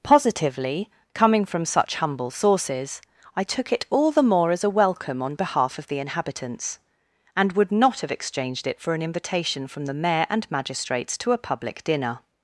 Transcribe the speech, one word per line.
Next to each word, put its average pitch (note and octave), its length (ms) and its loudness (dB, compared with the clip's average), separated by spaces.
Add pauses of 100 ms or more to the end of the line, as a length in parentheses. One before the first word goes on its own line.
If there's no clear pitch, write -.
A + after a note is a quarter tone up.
Positively, D#3+ 840 2 (240)
coming A3 320 4
from E3+ 200 -2
such - 300 0
humble C3 360 -4
sources, C#3 680 0 (340)
I F#3+ 80 -2
took - 300 -4
it - 180 -2
all D4+ 220 4
the D4 120 4
more F3+ 260 4
as F3 140 0
a G3+ 60 2
welcome F#3 520 0
on C#3 140 -4
behalf C#3 420 0
of D3+ 100 -12
the C#3 120 -4
inhabitants, C#3 800 -6 (560)
and F#3+ 160 4
would G3 180 2
not A3+ 300 4
have D3 100 -8
exchanged - 560 -6
it - 140 -4
for E3 140 -2
an D#3+ 80 -2
invitation E3 680 -4
from D3 180 -8
the C#3 80 -4
mayor D#3+ 360 0
and G#3+ 200 -2
magistrates C3+ 680 -4
to - 140 -2
a A#3+ 60 2
public A#2+ 460 -6
dinner. C3 360 -2 (240)